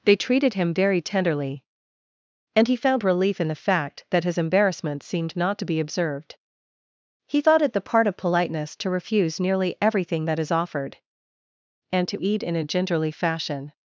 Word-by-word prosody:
They 205 - +8
treated 255 +3 +2
him 175 -3 0
very 190 0 +3
tenderly, 150 -7 -2 0.9
and 220 +1 +6
he 255 - +3
found 260 -1 +1
relief 190 +1 +2
in 170 - 0
the 155 - -3
fact 160 -3 -1
that 175 -4 +2
his 175 -1 -2
embarrassment 170 -4 +1
seemed 165 -1 -4
not 180 +3 0
to - - -4
be 165 -3 -1
observed. 155 -1 -4 0.9
He 290 - +1
thought 315 +1 +6
it 275 -5 +1
the 200 - +1
part 225 +3 +3
of 195 - -2
politeness 175 -4 -1
to 190 - -4
refuse 185 -2 0
nearly 185 0 0
everything 180 -7 +1
that 160 0 -1
is 155 - -3
offered 165 -4 -2 0.9
and 180 -1 +1
to - - -5
eat 210 +4 0
in 170 - -2
a 160 - -1
gingerly 165 -1 -1
fashion. 155 -4 -3
180 Hz, 175 wpm, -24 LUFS, 160-200 Hz, 0.9 s, They